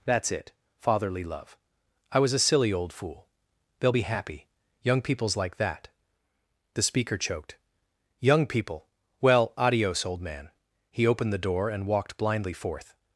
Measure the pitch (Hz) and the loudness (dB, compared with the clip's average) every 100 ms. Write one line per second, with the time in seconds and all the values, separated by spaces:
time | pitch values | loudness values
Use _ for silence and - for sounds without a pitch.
0 | - 120 - 85 - _ _ _ - 107 | 2 0 0 -6 -8 _ _ _ 0 0
1 | 101 92 85 76 - - _ _ _ _ | 0 -6 -6 -10 -12 -20 _ _ _ _
2 | _ 135 135 131 - 147 113 92 87 - | _ 2 2 2 2 2 2 0 -4 -8
3 | 90 71 _ _ _ _ _ _ 127 123 | -12 -12 _ _ _ _ _ _ 0 0
4 | 98 92 - 76 _ _ _ _ 123 127 | -2 -6 -6 -14 _ _ _ _ 0 0
5 | 123 131 110 101 92 - 101 78 - _ | 0 -2 -2 -2 -4 -2 -4 -4 -14 _
6 | _ _ _ _ _ _ _ - - 131 | _ _ _ _ _ _ _ -4 -2 -2
7 | 120 98 - 82 - - _ _ _ _ | -2 -4 -4 -6 -10 -20 _ _ _ _
8 | _ _ 123 151 143 117 101 80 _ _ | _ _ 4 4 4 -2 -4 -10 _ _
9 | _ _ 131 123 113 - 123 120 101 87 | _ _ 6 6 4 2 2 4 2 0
10 | 95 90 87 73 76 _ _ _ _ - | -4 -6 -8 -10 -14 _ _ _ _ 0
11 | 117 120 110 101 95 90 107 101 98 104 | 2 2 0 -2 0 0 -2 -4 0 -2
12 | - - 107 107 95 85 90 76 - _ | -2 -4 -2 -2 -4 -6 -8 -8 -14 _
13 | _ | _